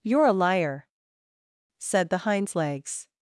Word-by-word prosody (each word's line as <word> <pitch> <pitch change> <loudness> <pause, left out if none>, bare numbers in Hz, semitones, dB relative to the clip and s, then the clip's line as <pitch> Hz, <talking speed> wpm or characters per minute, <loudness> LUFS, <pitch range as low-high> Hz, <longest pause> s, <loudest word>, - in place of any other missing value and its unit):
"You're 270 +7 +4
a 255 - +6
liar!" 180 -7 0 0.9
said 185 -4 0
the 185 - 0
hinds 200 -2 -2
legs. 145 -4 -4
185 Hz, 130 wpm, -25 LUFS, 160-205 Hz, 0.9 s, a